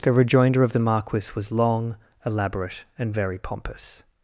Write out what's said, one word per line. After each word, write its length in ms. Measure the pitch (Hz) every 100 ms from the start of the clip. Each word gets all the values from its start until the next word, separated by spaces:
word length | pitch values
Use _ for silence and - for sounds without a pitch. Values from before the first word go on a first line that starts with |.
The 80 | 131
rejoinder 520 | 123 120 135 127 131
of 100 | 127
the 60 | 120
Marquis 520 | 113 110 - 113 -
was 160 | - 104
long, 440 | 113 117 113 117 110 _ _
elaborate, 600 | 120 107 98 98 90 - - -
and 160 | 117
very 260 | 104 95 92
pompous. 680 | - 104 - - - - _ _